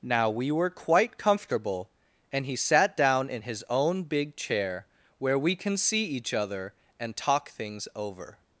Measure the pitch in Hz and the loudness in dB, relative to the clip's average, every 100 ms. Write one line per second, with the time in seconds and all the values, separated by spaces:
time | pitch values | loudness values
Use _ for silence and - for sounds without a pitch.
0 | 127 120 113 110 135 151 175 - - 170 | 0 2 2 0 0 0 0 -4 4 4
1 | 220 - 214 202 - 117 107 92 95 _ | 4 0 2 2 0 -2 -2 -4 -8 _
2 | _ _ _ 139 135 127 - 156 196 - | _ _ _ -6 -4 -4 4 6 4 4
3 | 139 131 135 120 120 107 - 123 151 185 | 4 4 0 -6 -8 -10 -2 2 2 0
4 | 160 147 151 - - 110 95 92 - _ | -2 -4 -4 -8 -2 0 0 -4 -10 _
5 | _ _ 131 135 156 185 202 196 - - | _ _ 0 2 2 -2 -2 -2 0 0
6 | 170 131 - 117 101 98 95 _ _ _ | -2 -4 -2 -2 -2 -4 -8 _ _ _
7 | 117 113 - 143 - - 107 104 - 110 | -8 -4 0 0 -2 -10 -10 -8 -10 -8
8 | 104 92 - 110 _ _ | -8 -8 -16 -18 _ _